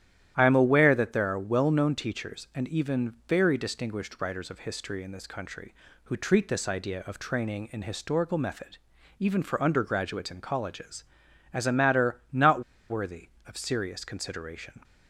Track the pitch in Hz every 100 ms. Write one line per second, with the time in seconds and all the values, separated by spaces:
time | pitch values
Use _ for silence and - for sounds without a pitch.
0 | _ _ _ - 127 131 127 143 151 123
1 | 113 117 98 95 101 120 147 151 147 135
2 | 113 - 101 - - 139 127 160 139 131
3 | 120 113 - 170 190 135 110 - 117 104
4 | 95 - 92 92 87 95 - - - 98
5 | 95 95 - - 92 - - _ - _
6 | _ 120 - 202 208 113 - 95 98 92
7 | - - - 127 110 104 107 110 101 101
8 | - 151 165 170 117 - - - _ _
9 | - _ 196 196 139 - 143 139 110 101
10 | 95 101 - 90 - 135 101 - - -
11 | - _ _ - _ 131 123 127 135 131
12 | 120 - _ 127 147 131 120 _ _ 113
13 | 95 85 - _ - - - 123 95 95
14 | - 98 - 90 82 85 - - - _